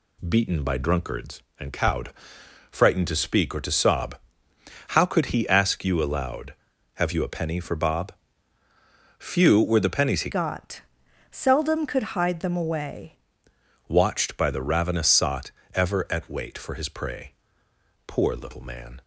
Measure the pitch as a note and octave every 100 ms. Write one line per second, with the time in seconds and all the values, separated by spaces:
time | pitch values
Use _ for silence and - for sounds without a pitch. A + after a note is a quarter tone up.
0 | _ _ E2+ A2+ - E2 C#2+ C2 D2 F2
1 | - A#1 A#1+ - _ _ C#2 - A2 B1+
2 | - - - - - - _ - A2+ F#2
3 | F2 D#2+ - G#2+ D#2 D2+ - - G#2+ C#2+
4 | A#1+ - _ _ _ _ - - - D#3
5 | F3+ - D3 A#2+ - F#2+ G2 - F#2+ E2+
6 | D2 C#2+ B1+ A#1 B1+ - _ _ _ -
7 | E2+ E2+ B1 - D#2+ E2+ E2+ D#2+ D#2+ D#2+
8 | F#2 - _ _ _ _ _ _ _ _
9 | _ _ - - F3 G#2+ G#2+ A2+ F#2+ -
10 | C#3 A#2 - F#3+ D#3+ D#3 _ - _ _
11 | _ _ _ - C4+ C#4 D4+ D#4+ D#4 C4
12 | G#3 G3 F3 E3+ F3+ F3 D#3+ D#3+ D3 -
13 | D#3+ _ _ _ _ _ _ _ _ E2+
14 | G2 - - - D2+ C2+ C#2 D#2+ E2+ E2+
15 | D#2 - D2 C2+ - _ _ - F2+ G2
16 | - E2+ - D2 A1 - - D2 D#2+ -
17 | B1+ A#1+ - _ _ _ _ _ _ _
18 | - - E2 A#1+ A#1+ - B1+ A#1+ A#1 B1